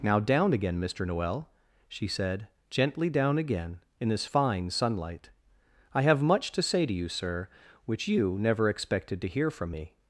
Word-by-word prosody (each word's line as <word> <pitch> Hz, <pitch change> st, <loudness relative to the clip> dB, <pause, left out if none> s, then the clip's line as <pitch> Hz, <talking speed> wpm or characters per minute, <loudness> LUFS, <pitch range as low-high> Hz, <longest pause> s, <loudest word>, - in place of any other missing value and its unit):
"Now 105 Hz, 0 st, +4 dB
down 140 Hz, -, +4 dB
again, 95 Hz, -6 st, 0 dB
Mister 90 Hz, +2 st, -3 dB
Noel," 90 Hz, -, -3 dB, 0.4 s
she -, -, -6 dB
said. 95 Hz, +2 st, -3 dB, 0.2 s
"Gently 140 Hz, +5 st, +2 dB
down 145 Hz, -3 st, +2 dB
again, 90 Hz, -, -3 dB, 0.2 s
in 115 Hz, -, -1 dB
this 110 Hz, -1 st, 0 dB
fine 115 Hz, -11 st, +1 dB
sunlight. 95 Hz, -7 st, -2 dB, 0.6 s
I 135 Hz, -, +2 dB
have 150 Hz, -1 st, +6 dB
much 185 Hz, +7 st, +3 dB
to 185 Hz, -, 0 dB
say 175 Hz, -2 st, +3 dB
to 100 Hz, -, -3 dB
you, 85 Hz, -1 st, -4 dB
sir, 90 Hz, +1 st, -4 dB, 0.4 s
which 110 Hz, -, -3 dB
you 100 Hz, -, +2 dB
never 110 Hz, 0 st, +3 dB
expected 100 Hz, -2 st, -2 dB
to 95 Hz, -, -2 dB
hear 150 Hz, +10 st, 0 dB
from 85 Hz, -, -7 dB
me. 80 Hz, -1 st, -11 dB
105 Hz, 180 wpm, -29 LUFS, 90-145 Hz, 0.6 s, have